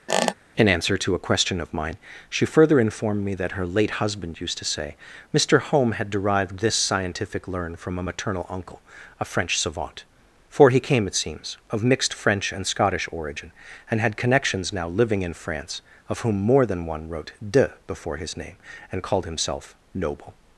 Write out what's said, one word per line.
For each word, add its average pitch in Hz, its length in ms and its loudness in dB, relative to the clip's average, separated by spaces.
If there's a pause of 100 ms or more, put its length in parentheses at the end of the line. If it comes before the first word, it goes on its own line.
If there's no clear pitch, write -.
(580)
In 107 120 8
answer 90 260 2
to 92 180 0
a 85 60 0
question 95 400 0
of 76 140 -8
mine, 78 240 -4 (320)
she - 160 0
further 156 340 6
informed 104 460 0
me 98 80 -2
that 90 260 -4
her 90 60 0
late 101 240 2 (120)
husband 101 380 -4
used 87 200 -6
to - 40 -12
say, 73 320 -6 (380)
Mister 151 240 4
Home 127 340 2
had 104 180 -4
derived 98 500 0
this 110 160 2
scientific 95 720 -2
learn 87 300 -6
from 90 220 -6
a 90 80 -4
maternal 87 440 -4
uncle, - 360 -12 (360)
a - 40 -4
French - 340 -2
savant; - 460 -6 (460)
for 143 200 10
he 127 100 4
came, 117 280 2
it - 80 -6
seems; - 420 -8 (140)
of 107 100 -2
mixed 123 320 2
French - 380 0
and 95 160 -6
Scottish 95 440 0
origin, 80 400 -10 (380)
and 110 100 0
had 110 160 0
connections 123 560 0
now 87 160 -4
living 101 360 2
in 85 100 -4
France, - 480 -8 (260)
of - 120 -4
whom 110 160 0
more 117 320 4
than 87 180 -4
one 80 220 -8
wrote 80 260 -10 (100)
de 104 300 2 (140)
before 78 300 -6
his 80 200 -8
name, 80 200 -12 (340)
and 92 100 -4
called 95 240 0
himself 80 500 -6 (160)
noble. 76 440 -6 (220)